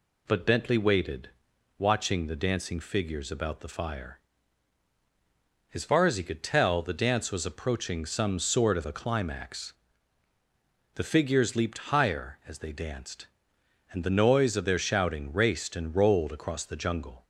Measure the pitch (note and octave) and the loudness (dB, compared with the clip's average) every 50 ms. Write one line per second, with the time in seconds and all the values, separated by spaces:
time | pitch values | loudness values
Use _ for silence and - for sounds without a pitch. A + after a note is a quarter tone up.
0 | _ _ _ _ _ - A2 G2+ - - A#2 A#2+ A#2 - A#2+ A2 G2+ G#2 G2+ F#2+ | _ _ _ _ _ 0 0 2 4 2 2 2 2 0 0 2 4 4 4 4
1 | E2 - C#2+ B1+ - - _ _ _ _ _ _ _ _ _ _ F#2+ G2+ G#2+ G#2+ | 2 -2 -6 -10 -12 -16 _ _ _ _ _ _ _ _ _ _ 2 2 2 2
2 | - - G2+ F2+ E2 D2+ D#2+ D2 F#2 F#2 F#2+ F2+ - - F2+ E2 - - - G2+ | 2 -2 0 0 0 -4 -4 -2 0 0 0 -2 -4 -6 -8 -8 -8 -2 -2 -2
3 | F2 D#2+ D#2 D2 C#2+ - D#2+ C#2+ D#2+ D#2 D2+ - - E2 - - F2 D#2+ D2 C2+ | -2 -2 -6 -8 -8 -8 -6 -6 -6 -6 -6 -8 -12 -10 -8 -6 -6 -6 -6 -8
4 | B1+ C2 - _ _ _ _ _ _ _ _ _ _ _ _ _ _ _ _ _ | -10 -14 -18 _ _ _ _ _ _ _ _ _ _ _ _ _ _ _ _ _
5 | _ _ _ _ _ _ _ _ _ _ _ _ _ _ - G#2+ - - C#3+ E3 | _ _ _ _ _ _ _ _ _ _ _ _ _ _ -8 -8 -2 2 4 4
6 | F3+ F3 B2 G2 F2 - - - - - - D3+ B2+ F#2+ F2 E2+ E2 - F2 D#2+ | 4 4 2 0 -4 -6 -8 -8 -6 0 2 4 4 4 2 0 0 -4 -2 0
7 | A#2 A#2+ B2+ A2+ - - G2+ F2+ E2+ F#2 - - - C3 A#2+ - - - F2+ E2 | 2 2 2 0 -2 -4 -4 -4 -4 -6 -8 -4 -2 -2 -2 -2 -4 -6 -4 -6
8 | D#2 - - - A2 G2+ F#2+ F2+ - - - B2+ A#2 A2 F#2+ E2+ D#2 D2 D2+ - | -6 -4 -2 -2 0 0 0 -2 -2 0 2 4 4 4 2 0 -2 -6 -10 -8
9 | - A#2+ A#2 A2 F#2+ D#2+ C#2 C2+ - - - - - - - _ _ _ _ _ | -6 -2 -2 -2 -2 -4 -6 -8 -10 -12 -12 -14 -14 -14 -16 _ _ _ _ _
10 | _ _ _ _ _ _ _ _ _ _ _ _ _ _ _ _ _ _ _ - | _ _ _ _ _ _ _ _ _ _ _ _ _ _ _ _ _ _ _ -8
11 | F2+ - - D#3+ D3+ B2+ C3+ C3 A#2+ G2+ - A#2 A#2 A2+ - - - - C#3 D3 | -6 2 2 2 2 4 2 2 2 2 2 0 -2 -2 -4 -12 -6 0 2 2
12 | C#3 G#2 E2 C#2 B1 C2+ - _ _ - F2+ - - D#2+ D2+ - E2+ D#2 C#2+ C2+ | 2 2 0 -2 -6 -10 -16 _ _ -16 -12 -10 -10 -10 -8 -6 -6 -8 -8 -10
13 | B1+ - - - - _ _ _ _ _ _ _ _ _ _ _ _ _ - F#2+ | -12 -14 -16 -16 -18 _ _ _ _ _ _ _ _ _ _ _ _ _ -8 -4
14 | E2+ A2 F#2+ G2+ G#2+ A#2 C3 C#3 C#3 A#2+ G2+ G#2 F2 F#2+ F#2 E2+ - - A2 G2+ | 0 2 4 6 6 6 6 6 4 4 2 0 0 2 0 0 2 2 2 2
15 | F#2 F2 D#2 D2 C#2+ C#2+ D2 G2 A2+ A#2 F2 - - - - F2+ E2 D#2+ D#2 F#2+ | 2 2 0 -4 -6 -4 0 2 2 2 2 0 -6 -8 -6 -6 -6 -2 2 4
16 | G2+ G#2+ G#2 F2+ D#2 D2 D2 D2+ - - E2 D#2 - - - D2+ - F2+ E2+ E2 | 6 6 6 4 2 -2 -6 -6 -6 -6 -6 -6 -8 -8 -8 -4 -2 -2 -2 -2
17 | D#2+ D2 C2 - _ | -6 -8 -16 -18 _